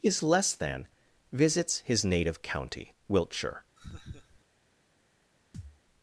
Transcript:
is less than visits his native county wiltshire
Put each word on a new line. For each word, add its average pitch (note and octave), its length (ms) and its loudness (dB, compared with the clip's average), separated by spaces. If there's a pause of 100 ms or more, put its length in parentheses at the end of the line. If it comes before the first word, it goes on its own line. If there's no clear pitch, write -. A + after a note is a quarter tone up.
is G3 200 2
less E3+ 320 4
than C2+ 320 -6 (440)
visits D#3 540 2
his A2+ 180 2
native F2 380 2
county - 520 -8 (140)
wiltshire - 540 0 (2500)